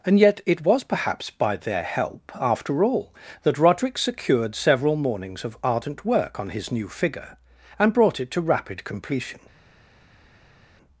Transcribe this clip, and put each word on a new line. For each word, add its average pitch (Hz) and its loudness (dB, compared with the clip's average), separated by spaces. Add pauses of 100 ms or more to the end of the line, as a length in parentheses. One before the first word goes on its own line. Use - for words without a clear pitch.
And 196 6
yet 208 6
it 170 0
was 220 4
perhaps - -4
by 104 0
their 95 -4
help, - -6
after 139 0
all, 240 -2 (300)
that 143 0
Roderick 180 4
secured 120 0
several 147 2
mornings 101 -6
of 110 -8
ardent 127 -4
work 202 -2
on 98 -8
his 101 -8
new 110 -4
figure, - -6 (420)
and 214 4
brought 220 2
it 127 -6
to 180 -2
rapid 147 -2
completion. - -6 (1600)